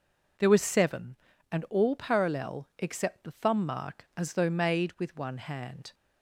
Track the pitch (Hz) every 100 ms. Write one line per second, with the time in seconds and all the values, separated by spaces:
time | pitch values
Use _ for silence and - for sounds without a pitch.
0 | _ _ _ _ 196 202 - 220 175 -
1 | 120 127 _ _ _ 165 - 196 226 277
2 | - 220 180 143 127 139 139 - 165 -
3 | 185 - 156 - 214 220 160 127 - -
4 | _ - 170 - 170 170 170 170 175 -
5 | 175 - 135 127 - 139 127 131 - _
6 | _ _